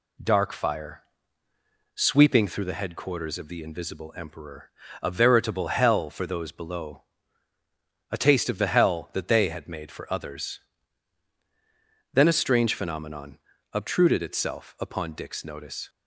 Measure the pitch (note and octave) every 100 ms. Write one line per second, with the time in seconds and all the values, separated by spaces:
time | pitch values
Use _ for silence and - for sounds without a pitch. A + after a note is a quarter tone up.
0 | _ _ G2 G#2 G2 - E2 D2+ D#2 D#2
1 | _ _ _ _ _ _ _ _ _ -
2 | - C#3 D3 A#2+ G2+ - F2+ E2+ G2 E2
3 | - F2 D#2+ D2+ D2+ E2+ D#2 D#2+ E2+ D#2
4 | D#2 - D#2 E2 D2+ C#2 - _ - -
5 | - F2+ A#2+ A#2+ A2 F2+ E2 - B2 G#2
6 | D#2 - F2+ F2 E2 - E2 F2 D#2 C#2+
7 | _ _ _ _ _ _ _ _ _ _
8 | _ A2+ C#3+ C3+ - F#2 F#2+ A#2+ G#2 E2+
9 | E2 F#2+ F2+ A2+ F#2+ E2 D2+ D#2+ D#2 -
10 | - F#2 D2 C#2 - - _ _ _ _
11 | _ _ _ _ _ _ _ _ _ _
12 | _ - D#3 D#3+ - A#2+ A#2 - F2 D#2+
13 | D2+ D2+ C#2+ C#2 _ _ _ G#2+ - -
14 | F3 G2+ E2 - - C#2 - _ - -
15 | E2 D#2+ D#2 - D#2 D2+ D2 - - _